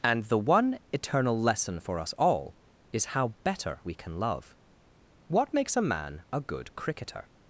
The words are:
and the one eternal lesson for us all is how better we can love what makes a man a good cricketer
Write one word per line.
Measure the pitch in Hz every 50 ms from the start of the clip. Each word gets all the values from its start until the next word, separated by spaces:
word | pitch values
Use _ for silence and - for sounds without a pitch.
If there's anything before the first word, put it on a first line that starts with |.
| -
and | 120 117 117
the | 107 110 120 107
one | 104 131 170 214 247 262 254 - - - -
eternal | 139 - - - 139 127 123 117 113
lesson | 113 117 107 - - - 90 82
for | - - 90 82
us | 82 - -
all | - 151 180 139 76 69 - - - - - - _ _ -
is | - 113 - - -
how | 135 131 117 110 - -
better | 190 190 - - 82 71 -
we | - 87 85
can | - - 85 80 85
love | 107 117 90 65 - - - - - - - - _ _ _ - - _ - - -
what | - 160 214 285 -
makes | - 285 269 - -
a | 254
man | 220 147 95 80 76 71 71 78 - _
a | - 143
good | 139 - 73 65 60 - -
cricketer | - - - 151 - - - - - - - - - _